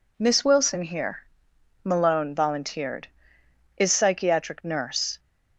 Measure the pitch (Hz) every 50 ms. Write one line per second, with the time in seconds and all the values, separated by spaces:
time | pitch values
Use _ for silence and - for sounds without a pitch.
0 | _ _ _ _ 214 240 240 - - 277 277 285 269 - - 175 175 160 175 160
1 | 131 98 - - _ _ _ _ _ _ _ _ _ _ _ _ _ 190 180 175
2 | 170 165 160 156 151 147 143 156 156 151 147 143 143 - - 160 143 127 123 -
3 | - - _ _ _ _ _ _ _ _ _ _ _ _ _ _ 196 185 - -
4 | 220 196 185 - 196 175 165 160 - - 160 - - 165 160 147 123 135 - -
5 | - - - - _ _ _ _ _ _ _